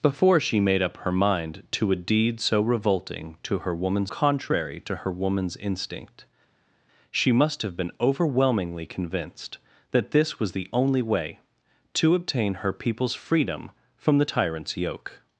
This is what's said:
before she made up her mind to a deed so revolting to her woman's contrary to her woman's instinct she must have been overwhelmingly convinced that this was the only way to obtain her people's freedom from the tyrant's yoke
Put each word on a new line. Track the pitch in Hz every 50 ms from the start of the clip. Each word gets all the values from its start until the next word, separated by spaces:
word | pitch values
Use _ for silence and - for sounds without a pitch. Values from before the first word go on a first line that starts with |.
before | - 147 135 - 185 185 185 160
she | - - - 107
made | 101 98 95 95
up | 92 87 -
her | - - 95
mind | 90 92 98 101 98 85 82 80 78 - - _ -
to | - 110 98
a | 95
deed | 90 87 - 107 107 110 117 117 113
so | - - 113 104
revolting | 107 117 120 110 101 107 98 92 - - 85 85 82 82 82 _ -
to | - 98 92
her | - 92 87
woman's | 85 90 92 98 101 98
contrary | 95 - - 151 143 143 135 - - - 87 78 73 71 85
to | - - 98
her | 85 - 95
woman's | 90 90 95 95 98 98 95 90 85
instinct | - 98 101 95 90 - - - - - - _ - - _ _ _ _ _ _ _ _ _ _ _ _ _ _ _ _ _
she | - - - 131
must | 117 120 147 156 - - -
have | 98 85
been | 87 87 85 - _
overwhelmingly | 120 135 139 - 175 151 127 123 135 135 120 104 90 87 85 85 82
convinced | - - - 87 82 90 87 78 80 _ - - - - - _ _ _ _ _ _
that | - 123 110 -
this | - 147 156 151 - -
was | 113 95
the | - 98 90 - -
only | 123 131 139 131 131 117
way | 113 107 90 78 80 - _ _ _ _ _ _ _ _ _ _ _ _
to | - - 160 175
obtain | 180 170 - - 127 110 101 95
her | 90 - 98 92
people's | - - 120 113 - 127 120 -
freedom | - - - 165 165 131 90 78 - - - _ _ _ _ _
from | _ - 156 143
the | 143
tyrant's | 147 - - 123 98 85 80 80 80 - - 90
yoke | 87 82 73 - _ - - - _ _ _